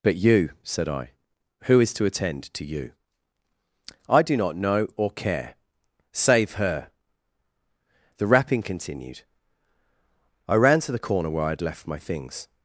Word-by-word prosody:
"'But - - +3
you,' 100 -3 +4
said 85 -2 -4
I, 70 -5 -6 0.5
'who 125 -1 +7
is 115 0 +2
to 110 - -1
attend 90 -8 -4
to - - -8
you?' 75 -4 -8 1.2
"'I - - +7
do - - 0
not 80 - -1
know 100 +3 0
or 105 -1 -1
care! - - -5 0.6
Save 110 -3 +4
her!' - - -3 1.3
"The 105 - -1
rapping 125 +1 +4
continued. 65 -10 -10 1.3
I 105 - +3
ran 135 +7 +7
to 150 - -6
the 120 - -2
corner 95 -8 -2
where 80 0 -2
I 80 - -1
had 80 - -6
left - - -7
my - - -7
things. 70 -5 -9
100 Hz, 150 wpm, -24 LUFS, 80-110 Hz, 1.3 s, who